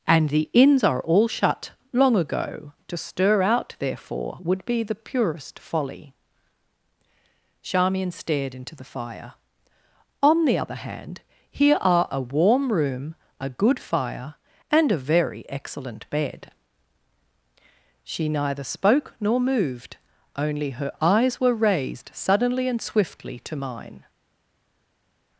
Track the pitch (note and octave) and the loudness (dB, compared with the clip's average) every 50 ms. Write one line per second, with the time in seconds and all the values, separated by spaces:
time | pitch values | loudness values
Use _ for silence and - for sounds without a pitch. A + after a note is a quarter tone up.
0 | _ - E3 D#3+ D#3 C#3+ C#3+ D#3 D#3 - - A#3 C4 C#4+ C#4+ C4 A3 E3 C3 B2+ | _ 4 4 4 4 2 2 0 0 4 6 6 8 8 6 6 4 2 0 0
1 | - D#3+ E3 G3 A3+ A3+ - - - - - - - - - _ _ _ - A#3+ | 0 2 4 4 4 2 0 0 0 0 0 -2 -8 -18 -18 _ _ _ 2 2
2 | C#4 C4 A#3+ G3 D#3 C#3 - B2 - - - - - D3 _ _ _ - F3 - | 4 4 4 2 0 0 -2 -4 -4 -6 -8 -10 -12 -14 _ _ _ -10 -10 -10
3 | - - - - F#3 G3+ G#3+ G3+ F#3 G3+ A#3 B3 - - - _ C#3+ C3+ B2+ B2+ | -10 -10 -2 0 2 2 4 2 2 2 2 0 -2 -6 -8 _ -4 -4 -4 -6
4 | - - A#2+ B2 A#2+ A#2 - - F3+ E3 F#3+ F#3+ - - A#3+ A#3 A3+ G#3 G#3+ _ | -10 -8 -6 -6 -6 -6 -8 -6 -2 -2 -2 -2 -2 -4 -2 -2 -2 -4 -6 _
5 | _ - - B3+ A3+ F3 D3 D#3 - - _ - - - - D#3+ C#3+ C3 F#2 F2+ | _ -6 -2 -2 0 0 -2 -6 -12 -16 _ -20 -12 -4 -4 -4 -4 -4 -8 -12
6 | - C#3 _ _ _ _ _ _ _ _ _ _ _ _ _ _ _ _ _ _ | -16 -20 _ _ _ _ _ _ _ _ _ _ _ _ _ _ _ _ _ _
7 | _ _ _ _ _ _ _ _ _ _ _ _ _ - - F#3 F3+ F#3 F#3+ F#3+ | _ _ _ _ _ _ _ _ _ _ _ _ _ -2 0 2 2 2 0 -2
8 | F#3+ F3+ F3 - - - D#3 C#3+ C#3 C3+ B2 B2+ B2+ - D#3+ C#3 B2+ - - C3 | -2 -4 -6 -8 -4 -2 -2 -2 -2 -4 -8 -10 -14 -14 -14 -16 -18 -10 -8 -8
9 | A#2+ A#2+ A2 F2 - B2 - _ _ _ _ _ _ _ _ _ _ _ _ _ | -8 -8 -10 -12 -14 -16 -18 _ _ _ _ _ _ _ _ _ _ _ _ _
10 | _ _ _ _ - D4 E4 E4 E4 D4 G3+ D3 C#3 - B2+ A#2 A2+ - G2 F#2 | _ _ _ _ 4 4 4 4 4 2 2 0 0 -4 -8 -10 -8 -10 -10 -10
11 | E2 - F3 - _ _ _ _ _ _ _ - - - G3 - - F#3+ F3+ E3+ | -10 -12 -14 -14 _ _ _ _ _ _ _ 2 4 4 4 4 4 4 4 4
12 | - - - C#3 C3 B2 C3 D3 E3+ G3+ A#3+ C4+ C#4 B3+ A3 E3+ D3 C#3 C3 B2+ | 2 0 -2 -6 -4 -2 0 2 4 4 4 4 2 0 0 0 0 0 -2 -4
13 | C3+ D#3 D#3+ _ _ _ _ _ - C3+ B2+ - G3 A#3+ C4 B3+ - - - D3 | -8 -10 -10 _ _ _ _ _ -8 -8 -2 2 2 2 2 2 -2 -2 -2 -2
14 | C3 A#2+ A#2+ A#2+ B2 D3 - _ _ _ _ _ _ _ D4+ D#4+ D#4+ C4+ F#3 C#3+ | -2 -2 -6 -8 -10 -10 -12 _ _ _ _ _ _ _ 2 2 4 4 0 0
15 | B2+ C3+ D#3+ F3 D#3 G#2 E2+ A2+ - - C#3 C#3 _ - - D3+ C3 B2+ A2 - | 0 2 2 2 2 2 -4 -10 -10 -8 -8 -8 _ -8 -10 -8 -8 -8 -10 -10
16 | - _ - D3+ D3+ - - - - - _ _ _ _ _ _ _ _ _ _ | -10 _ -4 -2 -2 -4 -6 -10 -18 -20 _ _ _ _ _ _ _ _ _ _
17 | _ _ _ _ _ _ _ _ _ _ _ _ _ _ _ _ _ _ _ _ | _ _ _ _ _ _ _ _ _ _ _ _ _ _ _ _ _ _ _ _
18 | _ - - - D#3 D3+ D#3 D3 C#3+ C#3 C#3+ C#3+ C3+ - - - - G3 B3 D4 | _ -12 -6 -4 -2 0 0 0 0 -2 -2 -4 -6 -10 -8 0 2 4 4 4
19 | - - _ _ G#3 G#3 A#3 B3 B3 B3 C4+ B3 F3+ C#3 B2+ A#2+ - - - _ | 0 -4 _ _ 0 0 0 2 0 0 0 0 0 -2 -4 -8 -12 -18 -20 _
20 | _ _ _ _ _ _ _ - D3 D3+ D3 D3 D3+ C#3 B2 B2 C#3+ - - _ | _ _ _ _ _ _ _ -4 -2 -2 -2 -2 -4 -4 -4 -4 -6 -6 -2 _
21 | D#3 E3+ G3 A3 B3 C4 A#3+ - B3+ B3 A#3+ G#3+ A3 G#3 G3 D3+ C3 B2+ A#2+ - | 2 4 4 4 2 0 0 0 0 0 2 2 2 2 2 0 -2 -4 -6 -10
22 | - - - - - - F#3+ G3+ A#3+ B3 B3 B3+ B3+ B3+ B3 A3+ - - - A3 | -14 -18 -16 -6 0 2 2 2 2 0 -2 -2 -2 -2 -4 -4 -6 -2 0 0
23 | F3+ - - - - B2 A#2 A#2+ _ - D#3+ C#3+ C3+ C3 A#2+ A2+ - - - - | 0 0 -4 -14 -12 -12 -12 -12 _ -10 -8 -6 -6 -6 -8 -10 -12 -14 -16 -18
24 | C3+ _ _ _ _ _ _ _ _ _ _ _ _ _ _ _ _ _ _ _ | -20 _ _ _ _ _ _ _ _ _ _ _ _ _ _ _ _ _ _ _
25 | _ _ _ _ _ _ _ | _ _ _ _ _ _ _